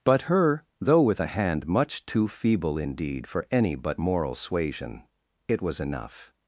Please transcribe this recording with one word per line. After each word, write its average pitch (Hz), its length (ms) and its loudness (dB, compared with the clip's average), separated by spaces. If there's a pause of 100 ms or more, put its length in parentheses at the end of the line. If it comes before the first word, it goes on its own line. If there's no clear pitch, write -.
But 131 200 4
her, 160 400 2 (160)
though 151 220 6
with 110 180 4
a 80 80 0
hand 80 400 -2
much 110 380 -2
too 110 220 0
feeble 82 500 0
indeed 71 500 -4
for - 240 -4
any 110 240 2
but 71 260 -4
moral 82 360 0
suasion. 71 680 -4 (460)
It 113 120 0
was 82 200 -4
enough. 67 520 -6 (160)